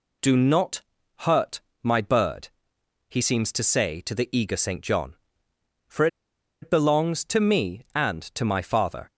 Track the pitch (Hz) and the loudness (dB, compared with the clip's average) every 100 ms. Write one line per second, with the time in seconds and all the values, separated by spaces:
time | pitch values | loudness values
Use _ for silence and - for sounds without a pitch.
0 | _ _ 135 127 131 160 185 - _ _ | _ _ 2 4 4 2 0 -8 _ _
1 | _ _ - 156 - - _ _ 120 117 | _ _ 0 0 0 -10 _ _ 0 0
2 | 104 120 90 55 - _ _ _ _ _ | 2 2 2 -4 -16 _ _ _ _ _
3 | _ 127 - 117 107 - 113 135 98 80 | _ -2 0 0 -2 -2 0 0 0 -4
4 | - 107 123 123 101 92 - 87 - 98 | -6 -4 -2 -2 -2 -2 -4 -6 -2 -2
5 | 69 - _ _ _ _ _ _ _ - | -2 -14 _ _ _ _ _ _ _ 0
6 | 160 _ _ _ _ _ - 165 147 151 | 0 _ _ _ _ _ -2 2 2 2
7 | 165 165 - 226 208 202 95 98 _ 147 | 0 -4 -2 0 2 2 -2 -8 _ -4
8 | 131 80 - - 113 95 - 117 90 62 | -4 -4 -10 -4 -2 -2 0 0 0 -6
9 | - | -16